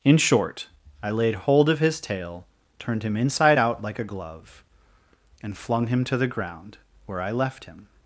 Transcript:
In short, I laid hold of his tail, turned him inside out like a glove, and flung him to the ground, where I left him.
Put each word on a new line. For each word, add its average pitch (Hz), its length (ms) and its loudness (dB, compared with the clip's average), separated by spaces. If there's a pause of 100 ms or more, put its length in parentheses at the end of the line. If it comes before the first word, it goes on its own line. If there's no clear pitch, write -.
In 147 140 8
short, - 480 2 (380)
I 104 80 -2
laid 113 240 2
hold 143 340 4
of 156 100 -2
his 156 200 0
tail, 87 480 -10 (320)
turned 110 240 -6
him 107 120 -2
inside 139 440 4
out 117 260 0
like 107 160 -8
a 117 60 -6
glove, 87 580 -12 (800)
and 101 140 -8
flung 117 300 -2
him 123 180 2
to 127 120 -2
the 127 100 0
ground, 92 500 -8 (300)
where 92 140 -6
I 95 100 -4
left 127 340 -4
him. 92 220 -20 (180)